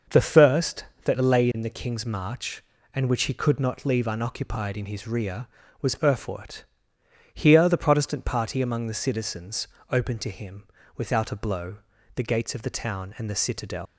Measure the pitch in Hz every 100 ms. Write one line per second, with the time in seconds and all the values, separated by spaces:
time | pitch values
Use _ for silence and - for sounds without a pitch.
0 | _ 147 - 160 143 147 - - - _
1 | - 127 127 127 123 113 113 113 127 113
2 | 117 101 92 123 - - _ _ _ 135
3 | 131 123 - 127 - 135 127 - 139 123
4 | 113 110 117 - 110 113 101 104 98 104
5 | 113 117 104 92 120 _ - _ 135 -
6 | 151 131 - 98 - - - _ _ _
7 | _ _ _ - 156 156 175 170 - 147
8 | 143 131 - 123 113 135 123 117 113 110
9 | - 110 107 87 90 107 - _ _ 127
10 | 120 117 110 - 98 98 - _ - -
11 | 117 117 110 101 110 92 87 101 _ _
12 | _ - 117 117 - 117 127 - 117 98
13 | 95 104 110 101 - 113 101 87 90